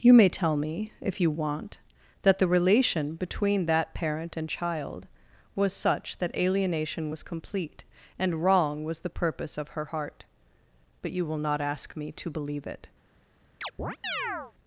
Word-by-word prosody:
You 245 +1 +12
may 220 -6 +12
tell 165 -4 +1
me, 165 +9 -3
if 195 -1 -3
you 170 - +5
want, 150 -1 -3 0.5
that 195 0 +6
the 190 - +5
relation 180 - +4
between 190 +2 0
that 160 0 +2
parent 160 0 -3
and 160 -1 -4
child 170 -4 -3 0.5
was 195 -1 +2
such - - 0
that 175 -2 -2
alienation 170 -5 0
was 155 0 -4
complete, 170 0 -6 0.3
and 175 -4 0
wrong 155 -5 +4
was 165 0 -3
the 180 - -5
purpose 165 -2 -3
of 150 -1 -5
her 150 -1 -5
heart, 150 -1 -6 0.8
but - - -4
you 180 -2 -1
will 155 0 -3
not 150 -1 0
ask 145 +2 -3
me 150 0 -6
to 170 - -6
believe 145 -2 -5
it. - - -10
165 Hz, 155 wpm, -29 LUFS, 155-185 Hz, 0.8 s, You